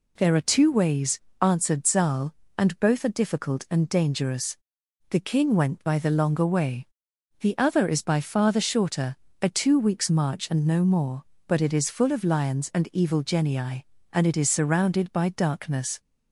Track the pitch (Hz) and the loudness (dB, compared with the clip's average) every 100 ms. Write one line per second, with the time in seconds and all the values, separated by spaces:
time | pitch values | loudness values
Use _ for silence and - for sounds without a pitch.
0 | _ - 180 160 - - 311 247 170 143 | _ 0 2 2 2 4 4 4 2 0
1 | 139 - - _ 185 175 - 147 - 196 | -2 -6 -10 _ 2 2 0 0 0 2
2 | 170 135 143 _ - - 196 170 208 247 | 0 0 -4 _ -14 -2 -2 2 0 2
3 | 254 214 214 160 - 135 - 165 160 180 | -2 -2 -2 -2 -4 -6 -2 -2 0 0
4 | 156 139 135 127 - - _ _ _ _ | 0 -2 -4 -4 -8 -12 _ _ _ _
5 | _ 175 - 262 294 196 139 - 160 156 | _ -4 -2 0 2 2 0 -2 -4 -2
6 | 151 156 151 151 170 185 139 123 - _ | 0 0 0 0 0 0 -2 -6 -12 _
7 | _ _ _ _ 202 - 277 320 196 151 | _ _ _ _ -2 0 0 2 0 -2
8 | - 151 - 214 214 214 - 233 185 - | 0 -2 0 0 2 0 -2 0 -2 -2
9 | 131 139 - _ 190 - 269 285 214 196 | -6 -8 -18 _ -4 0 2 4 2 0
10 | - 160 143 131 - 160 151 170 185 185 | 0 2 0 -4 -2 0 2 2 2 2
11 | 135 131 - - - 165 156 151 147 - | 0 -6 -14 -20 -2 0 2 0 -2 -2
12 | 262 285 180 160 139 135 139 175 165 185 | 0 0 0 0 0 -2 -2 -4 -2 -2
13 | 170 156 143 170 151 131 127 131 _ - | 0 0 0 -2 0 -2 -4 -8 _ -20
14 | _ 175 170 160 143 - 147 165 190 185 | _ 0 0 2 -2 0 0 2 0 0
15 | 185 175 175 - 165 143 - 135 127 - | -2 -2 -2 0 -2 -2 -4 -6 -4 -10
16 | _ _ _ | _ _ _